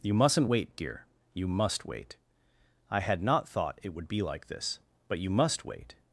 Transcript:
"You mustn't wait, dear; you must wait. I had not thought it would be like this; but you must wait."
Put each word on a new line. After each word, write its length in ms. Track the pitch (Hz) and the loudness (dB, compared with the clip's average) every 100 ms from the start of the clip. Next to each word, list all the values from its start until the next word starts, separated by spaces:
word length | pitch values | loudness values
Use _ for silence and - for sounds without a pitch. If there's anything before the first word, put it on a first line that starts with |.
"You 120 | 101 | 2
mustn't 360 | 104 143 165 123 | 6 6 6 4
wait, 280 | 117 87 | 2 0
dear; 300 | - 76 57 - _ _ | -8 -8 -8 -16 _ _
you 140 | 90 92 | -4 0
must 380 | 92 107 - | 2 0 0
wait. 320 | - 55 - - _ _ _ _ _ _ _ | -8 -12 -12 -20 _ _ _ _ _ _ _
I 120 | 101 | -2
had 200 | 95 92 | 0 0
not 280 | 101 151 - | 2 0 0
thought 300 | 104 80 - | -4 -4 -6
it 100 | 98 | -10
would 140 | 82 82 | -10 -6
be 140 | 104 | -2
like 260 | 87 73 - | -2 -4 -10
this; 320 | - - - _ _ _ | -8 -8 -10 _ _ _
but 120 | 87 | -4
you 100 | 92 | 0
must 360 | 101 160 - | 2 2 0
wait." 300 | 65 50 - - _ | -8 -12 -14 -20 _